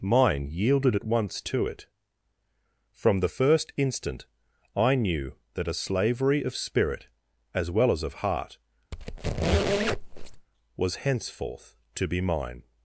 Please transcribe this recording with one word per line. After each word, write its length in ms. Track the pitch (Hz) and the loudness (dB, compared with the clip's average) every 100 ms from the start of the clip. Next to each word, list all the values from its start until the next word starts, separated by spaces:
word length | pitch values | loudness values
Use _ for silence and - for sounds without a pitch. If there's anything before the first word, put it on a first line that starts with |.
Mine 460 | 98 123 120 71 71 | 4 4 4 2 -2
yielded 480 | 82 113 139 131 | 0 2 4 4
at 100 | 104 | 2
once 380 | 107 117 104 - | 0 -2 -2 -6
to 260 | - 127 101 | -4 -2 -2
it. 200 | - - _ _ _ _ _ _ _ _ _ _ | -6 -18 _ _ _ _ _ _ _ _ _ _
From 260 | _ 117 98 | _ 2 4
the 160 | 90 | 0
first 380 | - 131 156 - - | 2 2 2 0 -2
instant, 500 | 135 - - 65 - _ _ _ _ - | -2 -2 -8 -8 -14 _ _ _ _ 0
I 180 | 120 | 2
knew 400 | 135 104 78 67 - _ | 4 2 0 -4 -12 _
that 120 | - 85 | -6 -4
a 80 | |
slavery 680 | - - 95 107 123 135 147 | -4 -2 0 0 2 0 0
of 120 | 127 | -2
spirit, 520 | - - 123 82 65 - _ _ _ _ | -6 -2 2 2 -2 -12 _ _ _ _
as 160 | 98 85 | -4 0
well 220 | 95 123 | 2 2
as 140 | 82 | 2
of 180 | 76 - | -4 -4
heart, 360 | 101 76 - - _ _ _ - - - - - 170 190 196 202 214 208 - - - - _ _ _ - | -2 -2 -6 -16 _ _ _ -12 -10 -8 -6 -2 2 2 2 0 0 -2 -6 -8 -8 -10 _ _ _ -2
was 280 | 92 - | -2 0
henceforth 720 | 139 127 - - 65 62 - _ _ - | -2 -2 -4 -8 -8 -8 -18 _ _ -4
to 120 | 87 | -2
be 140 | 87 | 0
mine. 400 | 92 80 64 62 - _ | 0 0 -2 -10 -18 _